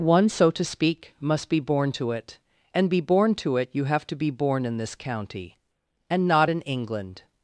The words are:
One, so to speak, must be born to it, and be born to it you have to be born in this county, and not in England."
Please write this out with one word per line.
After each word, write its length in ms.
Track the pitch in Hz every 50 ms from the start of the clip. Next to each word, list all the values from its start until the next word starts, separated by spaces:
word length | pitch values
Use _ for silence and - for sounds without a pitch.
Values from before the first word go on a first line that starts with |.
One, 280 | 170 160 165 180 208
so 220 | 220 - - 180 165
to 120 | 160 - 175
speak, 500 | - - _ 160 160 165 _ - - _ _
must 300 | 143 143 151 147 - _
be 100 | 165 160
born 320 | 131 143 147 143 143 139
to 200 | 131 - 139 117
it, 260 | 117 113 - - - _ _ _ _ _ _ _ -
and 160 | 175 190 180
be 100 | 180 180
born 320 | 151 135 180 190 208 226 214
to 200 | - - 160 127
it 140 | 123 127 _
you 120 | - 143 139
have 200 | 135 151 151 -
to 80 | - 160
be 140 | 139 156 151
born 380 | 131 117 147 139 135 131 127
in 100 | 117 117
this 180 | 113 110 107 -
county, 640 | _ - 135 120 110 104 - - 98 90 85 _ _ _ _ _ _ _ _ _ _ _ _
and 160 | 175 185 185
not 240 | 180 165 156 156 165
in 140 | 165 170
England." 600 | - 143 135 127 120 107 113 104 98 92 92 - _ _ _ _